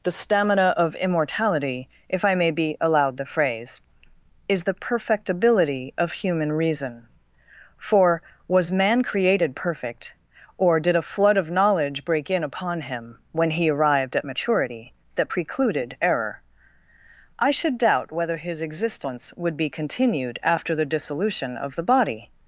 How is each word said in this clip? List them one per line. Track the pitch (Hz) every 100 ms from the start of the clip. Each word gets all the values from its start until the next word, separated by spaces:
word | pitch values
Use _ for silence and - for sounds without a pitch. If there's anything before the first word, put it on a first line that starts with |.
The | 185
stamina | 170 - 202 202 196 185 -
of | 165
immortality, | - 185 175 151 - 220 160 139 127 127 _ _
if | 185
I | 202
may | 185 170
be | 160 160 151
allowed | 165 156 139 127
the |
phrase, | 135 - 143 113 120 - _ _ - - _ _ -
is | 196
the | 196
perfectibility | 185 - 240 - 214 - 180 233 220 151 135 131
of | - 170
human | - 190 165 151
reason; | 156 165 151 135 117 120 _ _ _ _ - - _
for, | - 208 180 170 - _ -
was | 185 175
man | 185 196 240
created | 240 202 185 196 160
perfect, | - 180 160 120 - - _ _ - - -
or | 185 160
did | 160
a | 170
flood | - - 202 202
of | 160
knowledge | 175 208 185 143 143
break | - 160 147
in | 185
upon | 151 - 180 170
him, | 135 123 117 117 _
when | 156 165
he | 156 165
arrived | 143 151 143 131
at | 143
maturity, | 143 127 - 214 127 117 113 _ _
that | - 160
precluded | - 160 - 254 147 120 -
error, | 180 139 107 - _ _ _ _ _ _ - - _ -
I | 269
should | - 330 240
doubt | 226 135 -
whether | 160 165 160
his | 170 160
existence | 160 160 220 - 139 123 -
would | - 170 147
be | 151
continued | - 151 - 254 156 127 117
after | - 165 - 156
the |
dissolution | 147 151 - 147 208 - 127 123
of | 139
the | 151
body. | 185 262 175 110 - _